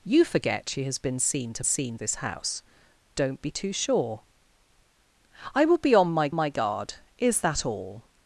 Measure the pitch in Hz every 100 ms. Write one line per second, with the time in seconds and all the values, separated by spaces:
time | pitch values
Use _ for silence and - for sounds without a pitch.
0 | - 294 330 160 120 104 - - 135 131
1 | 135 127 - 147 117 113 - - 127 113
2 | 107 - 123 - - - _ _ _ _
3 | _ - 135 135 147 - 196 196 - 233
4 | 120 110 _ _ _ _ _ _ _ _
5 | _ _ _ - - 262 311 349 285 220
6 | 175 160 147 165 151 135 107 101 104 -
7 | _ _ 247 220 170 143 127 101 95 107
8 | _ _